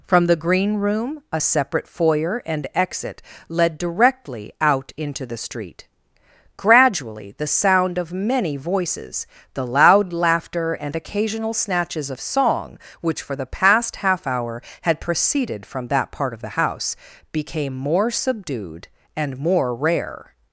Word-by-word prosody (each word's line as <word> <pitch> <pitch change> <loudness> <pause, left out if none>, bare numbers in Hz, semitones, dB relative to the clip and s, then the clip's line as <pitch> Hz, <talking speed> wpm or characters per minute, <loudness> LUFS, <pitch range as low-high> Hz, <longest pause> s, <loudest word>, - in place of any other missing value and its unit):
From 180 -2 +5
the 170 0 +5
green 185 +6 +1
room 220 +8 -2
a 160 - -1
separate 150 -2 0
foyer 165 +6 0
and 155 -4 -4
exit 185 +1 -2 0.3
led 170 -1 +1
directly 175 - +1
out 140 -3 +2
into 145 -3 -6
the 120 0 -7
street. 110 -5 -9 0.7
Gradually 175 - +5
the 150 - -4
sound 185 +2 +3
of 175 -1 -5
many 195 - -1
voices, 170 - -3 0.3
the 130 -2 -4
loud 175 +9 +7
laughter 170 -1 0
and 145 -1 -7
occasional 220 +6 -3
snatches 175 -9 -1
of 130 - -8
song 270 -4 0 0.2
which 165 -2 -2
for 140 - -6
the 135 -2 -6
past 215 - +4
half 190 -3 +1
hour 120 -3 -4 0.2
had 165 -2 +1
proceeded 170 - 0
from 125 -2 -8
that 135 -2 0
part 135 -4 -3
of 115 - -13
the - - -10
house, - - 0 0.4
became 150 -3 -4
more 165 - +1
subdued 135 - -4 0.3
and 145 -4 -3
more 145 -4 +1
rare. 160 +7 -2
165 Hz, 145 wpm, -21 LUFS, 140-195 Hz, 0.7 s, loud